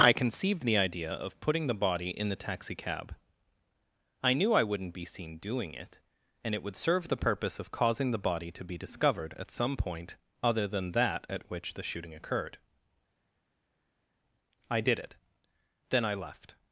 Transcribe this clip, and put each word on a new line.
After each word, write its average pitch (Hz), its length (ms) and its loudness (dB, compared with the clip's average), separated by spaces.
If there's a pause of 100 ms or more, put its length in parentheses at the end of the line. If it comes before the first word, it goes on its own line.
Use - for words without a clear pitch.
I 123 100 10
conceived 156 500 0
the 113 160 4
idea 87 320 0
of - 300 -6
putting 156 260 0
the 120 80 0
body 90 340 0
in 104 200 -2
the 98 60 0
taxicab - 760 -6 (1080)
I 127 100 4
knew 180 180 2
I 165 120 6
wouldn't 95 320 -2
be 87 100 -6
seen 80 320 -10
doing 101 380 -4
it, - 240 -14 (440)
and 107 120 0
it 98 80 -4
would 98 120 -6
serve 170 320 2
the - 180 0
purpose 107 340 2
of 95 100 -8
causing 120 400 2
the 107 160 -2
body 85 280 2
to - 100 -10
be 87 160 -6
discovered 87 580 0
at - 140 -8
some 127 260 0
point 85 380 -2 (260)
other 110 260 2
than 95 260 -2
that 110 360 2
at - 220 -6
which 87 240 -6
the - 80 -6
shooting 82 320 -6
occurred. 80 420 -4 (2250)
"I 117 100 2
did 113 200 4
it. - 160 -12 (760)
Then 123 140 4
I 104 100 0
left. 90 400 -8 (180)